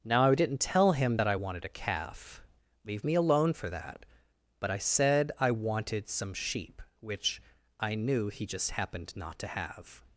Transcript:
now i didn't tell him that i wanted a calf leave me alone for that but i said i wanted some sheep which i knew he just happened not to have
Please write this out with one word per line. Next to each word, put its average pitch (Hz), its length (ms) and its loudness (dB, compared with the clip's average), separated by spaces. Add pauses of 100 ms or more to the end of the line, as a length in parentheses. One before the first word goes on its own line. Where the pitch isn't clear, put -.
now 120 260 6
i 135 60 8
didn't 139 240 2
tell 190 340 4
him 127 240 2
that 110 120 2
i 101 80 2
wanted 95 320 -4
a - 40 -8
calf - 720 -6 (440)
leave 107 180 -6
me 156 120 0
alone 165 380 4
for - 160 -6
that 80 360 -10 (540)
but 98 120 -2
i 98 60 -2
said 143 640 2
i 127 120 4
wanted 110 580 -2
some 98 240 -6
sheep - 480 -6 (180)
which - 420 -4 (380)
i 107 160 -2
knew 110 320 0
he 104 180 -6
just - 260 -6
happened 90 440 -6
not 85 240 -10
to - 80 -8
have - 560 -10 (120)